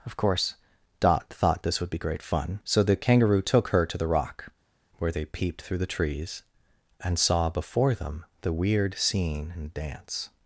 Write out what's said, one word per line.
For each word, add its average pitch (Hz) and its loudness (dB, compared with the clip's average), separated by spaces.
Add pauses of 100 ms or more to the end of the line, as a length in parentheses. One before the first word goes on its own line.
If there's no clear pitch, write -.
Of - -10
course - 0 (440)
Dot 87 4
thought - 0
this 85 -2
would 90 -6
be 80 -4
great 80 -4
fun, 82 -4
so - 2
the 98 4
Kangaroo 110 4
took - 2
her 85 4
to - -10
the 82 -2
rock, 78 -2 (460)
where 82 -2
they 78 -4
peeped - -4
through 90 -4
the 92 0
trees 76 -4 (580)
and 90 0
saw 82 2
before 123 0
them 78 -8 (180)
the 85 0
weird 98 0
scene 82 -2
and 76 -8
dance. - -10 (140)